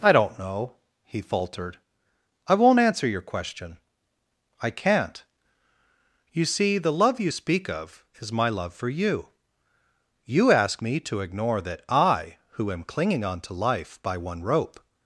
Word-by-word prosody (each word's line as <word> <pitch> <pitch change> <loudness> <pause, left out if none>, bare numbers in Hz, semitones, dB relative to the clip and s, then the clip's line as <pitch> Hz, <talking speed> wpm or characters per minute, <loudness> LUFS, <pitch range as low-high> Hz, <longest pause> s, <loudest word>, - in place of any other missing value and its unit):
"I - - +10
don't - - +4
know," 100 +7 -6 0.3
he 110 - -8
faltered. 90 -2 -5 0.7
"I 190 - +7
won't 245 +4 +8
answer 225 - +4
your 100 -7 -1
question. 85 -1 -9 0.8
I - - -2
can't. - - +1 1.1
You 165 0 0
see, 200 +5 +2
the 165 -4 +1
love 225 - +3
you 175 -7 0
speak 175 +4 -1
of 80 0 -9 0.2
is 115 - -8
my 115 +1 +2
love 90 -5 -5
for 120 - -6
you. 195 +10 -2 0.9
You - - +5
ask 115 - +2
me 130 +8 -2
to 110 -9 -5
ignore 105 +3 -2
that 90 -2 -9
I, - - +3 0.2
who 105 -2 -2
am 85 -3 -7
clinging 165 - -1
on 90 -2 -5
to - - -11
life - - -2
by 90 -1 -4
one 85 -1 -9
rope." - - -1
115 Hz, 160 wpm, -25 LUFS, -, 1.1 s, I